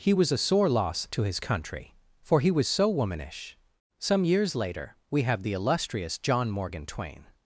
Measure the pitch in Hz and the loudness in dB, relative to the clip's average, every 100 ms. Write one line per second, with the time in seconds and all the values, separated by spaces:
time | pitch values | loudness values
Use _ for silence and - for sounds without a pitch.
0 | 196 196 175 135 - 196 196 120 90 - | 4 4 4 2 2 2 4 2 0 -4
1 | - - 104 - - 101 - - - - | -6 -2 -2 -2 -2 -4 -4 -12 -14 -20
2 | _ _ - 156 160 160 127 - 208 175 | _ _ 2 4 4 2 0 2 2 2
3 | 104 82 71 - - - _ _ _ _ | -2 -4 -8 -14 -16 -20 _ _ _ _
4 | - 196 175 185 208 123 95 85 69 - | 0 2 4 2 0 -2 -4 -6 -10 -14
5 | _ 147 123 110 101 95 104 165 - 110 | _ 0 0 0 -2 -2 0 0 -2 -6
6 | 85 - - 123 117 101 92 82 73 - | -6 -4 0 0 0 -2 -4 -8 -10 -8
7 | 82 71 - _ | -10 -12 -20 _